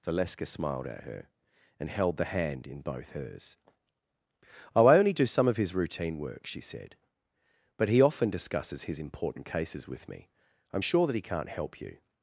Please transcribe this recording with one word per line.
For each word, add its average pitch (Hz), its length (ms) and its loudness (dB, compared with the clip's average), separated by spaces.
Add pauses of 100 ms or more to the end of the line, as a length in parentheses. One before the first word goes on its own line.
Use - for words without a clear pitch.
Valeska 85 440 -2
smiled 67 400 -4
at 55 160 -10
her 50 260 -12 (500)
and 78 100 -6
held 90 280 0
the - 80 0
hand 76 420 -4
in 69 140 -12
both 65 300 -8
hers. 58 460 -12 (1160)
"Oh, 117 120 10
I 147 100 10
only 202 160 4
do 147 120 2
some 127 220 2
of 117 100 2
his 95 180 -2
routine 82 440 -2
work," 69 260 -10
she - 160 -12
said; - 340 -14 (800)
"but 104 120 2
he 120 120 8
often 135 280 6
discusses 76 540 -4
his 76 160 -6
important 73 460 -6
cases 82 420 -4
with - 220 -12
me. 50 200 -16 (440)
I'm 92 80 0
sure 170 280 4
that 127 80 -2
he 107 60 0
can't 85 280 -6
help - 320 -8
you. 50 180 -14 (240)